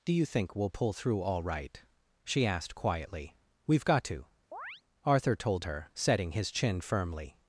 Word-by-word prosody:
"Do 175 - +1
you 170 -2 +4
think 95 - -2
we'll 100 -1 -1
pull 115 +2 -1
through 105 +1 -1
all 90 -2 -1
right?" 80 -5 -6 0.5
she - - +2
asked - - -1
quietly. - - -4 0.3
"We've 155 -4 +4
got - - +5
to!" - - -7 0.8
Arthur 135 -4 +4
told 95 -5 -1
her, 75 -3 -7
setting 90 -4 +2
his 105 +1 -1
chin 100 -8 +1
firmly. 85 -5 -3
100 Hz, 170 wpm, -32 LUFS, 85-120 Hz, 0.8 s, got